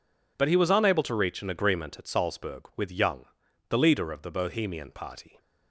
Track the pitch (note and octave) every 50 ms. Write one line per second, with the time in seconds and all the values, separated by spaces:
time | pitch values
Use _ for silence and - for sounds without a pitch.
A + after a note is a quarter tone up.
0 | _ _ _ _ _ _ _ - C#3 D3+ E3+ F3+ F3+ D#3+ G3 G#3+ A3 G3 F#3 D#3+
1 | C#3 - A#2+ G#2+ G2 F2+ - - G#2+ F#2+ F2+ D#2+ G2+ G2+ F#2+ E2+ D#2+ D2 - -
2 | - - - G#2 F2+ E2+ - - - D#2 C#2 C2+ _ - _ - G#2 F2 F2+ F2+
3 | G#2 F2+ D2 C2 A#1+ _ _ _ _ _ _ _ _ _ - B2 D3 E3 D3 -
4 | F2+ D#2+ D#2 D2+ - F2+ E2 F#2+ F2+ F2 F2+ A2+ A2 G2 F2+ D#2 D2 C2+ _ -
5 | D#2+ D2+ C#2 - - - _ _ _ _ _ _ _ _